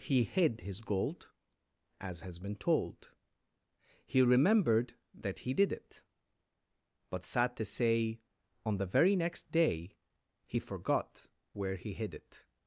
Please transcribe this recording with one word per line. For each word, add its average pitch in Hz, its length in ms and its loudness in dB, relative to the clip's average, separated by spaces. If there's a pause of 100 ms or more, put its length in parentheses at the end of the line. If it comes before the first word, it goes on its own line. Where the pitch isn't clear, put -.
He 127 220 2
hid 139 380 0
his 98 200 -6
gold, 107 480 -2 (680)
As 90 220 -6
has 87 180 -10
been 98 160 -6
told, - 560 -2 (920)
He 131 200 2
remembered 123 720 4 (180)
that - 260 -6
he 127 140 -4
did 170 180 2
it; - 300 -10 (1080)
But 92 120 -4
sad 123 340 0
to 110 80 -2
say, 113 540 2 (460)
On 104 120 0
the 95 100 0
very 165 280 4
next 175 360 -4
day, 104 460 0 (500)
He - 100 -4
forgot 110 680 -2 (280)
where 95 200 -2
he 101 180 -6
hid 101 200 -4
it. - 320 -16 (200)